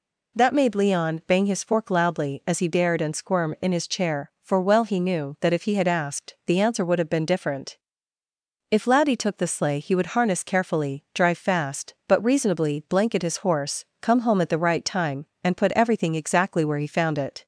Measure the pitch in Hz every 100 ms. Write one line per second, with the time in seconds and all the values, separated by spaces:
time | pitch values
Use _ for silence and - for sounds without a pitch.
0 | _ _ _ 214 247 285 262 202 202 185
1 | 160 160 - 185 196 190 - 220 - 180
2 | 170 165 143 139 - 170 175 175 175 165
3 | 156 151 - 185 160 - 185 175 - -
4 | 175 147 143 _ - 190 185 220 220 190
5 | 180 170 139 147 170 170 - 202 175 175
6 | 143 - - _ - 180 220 226 175 175
7 | 160 160 160 180 160 139 - - _ _
8 | _ _ _ _ _ _ _ 214 240 262
9 | 302 240 208 - 175 - 151 143 - 185
10 | 175 233 233 175 - 185 185 160 143 139
11 | _ - 175 170 - 180 139 143 - _
12 | - 190 220 277 214 165 156 147 - 185
13 | 226 190 170 - 190 156 143 - - _
14 | - 247 233 202 165 160 170 165 - 190
15 | 160 135 156 _ 180 180 196 - 233 220
16 | 170 160 - 175 190 175 151 147 147 -
17 | 165 151 135 -